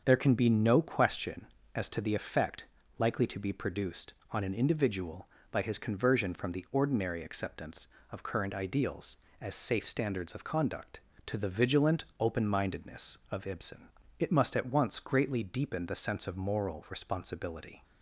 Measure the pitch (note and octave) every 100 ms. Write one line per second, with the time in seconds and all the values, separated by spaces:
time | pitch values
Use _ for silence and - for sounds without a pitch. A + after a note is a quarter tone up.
0 | - B2 C#3+ A#2 A#2+ A2 A2 C3 D#3+ -
1 | B2 - - - - - _ - - -
2 | G#2+ G#2 - D3 G#2+ - - _ _ -
3 | A#2 - A#2 G#2+ G2+ G2 G2+ F#2 F#2+ -
4 | - _ _ A2 F#2+ G2 C#3 D#3 C3+ F#2+
5 | F2 E2 - - _ A2 G#2 G#2 - G2
6 | B2 C3 F#2+ F2 F#2 F2+ - C3+ C#3+ A#2+
7 | F#2 E2+ D#2 - F2 - D#2 - - -
8 | _ G2 - A2 G2 G2 F#2+ C3+ A2 C#2+
9 | - - _ - G#2 - - A2+ - -
10 | G#2+ F#2+ E2+ - - D#3 C3+ D#2+ - -
11 | _ - - A2 G2 F#2 B2 C#3+ D3+ D#3+
12 | - _ A2+ A#2+ G#2+ G2+ G2 F2+ E2+ -
13 | - - - F#2+ F#2+ F2+ - - - _
14 | - - D#3+ D#3 B2+ A#2 B2 C#3 A#2 -
15 | - C3 C#3 B2+ F#2+ B2+ C#3 F2 F2 F#2+
16 | - G2+ - F#2 F#2+ G#2 G2 D#2 - F#2
17 | - F#2 F#2 F2 F2+ D#2+ - - _ _